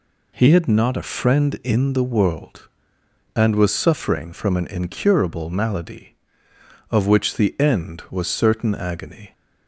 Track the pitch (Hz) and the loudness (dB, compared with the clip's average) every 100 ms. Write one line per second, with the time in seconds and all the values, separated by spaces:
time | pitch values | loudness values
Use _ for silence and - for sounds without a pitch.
0 | _ _ _ - 127 175 160 107 117 127 | _ _ _ 2 6 6 4 2 2 -2
1 | - - 123 143 143 127 127 117 139 131 | -8 -2 2 2 2 -2 -2 0 0 0
2 | 127 113 92 82 - - - _ _ _ | 0 2 2 0 -12 -20 -20 _ _ _
3 | _ _ _ - 110 104 104 - 170 156 | _ _ _ 0 2 4 2 2 0 0
4 | - 80 82 - 104 90 85 92 87 - | -2 -4 -4 -4 -2 -2 -2 -6 -6 -2
5 | 202 180 90 80 80 92 110 95 80 - | 0 2 0 -4 -6 -4 -2 -4 -8 -14
6 | - _ _ _ _ _ - - _ 110 | -18 _ _ _ _ _ -20 -20 _ 0
7 | 98 104 - - 104 - 147 107 82 82 | 4 2 2 0 0 2 0 0 -4 -12
8 | - 92 87 - 110 110 113 101 90 85 | -8 -6 -4 0 0 2 -2 -4 -6 -6
9 | 76 - 101 _ _ _ | -10 -16 -20 _ _ _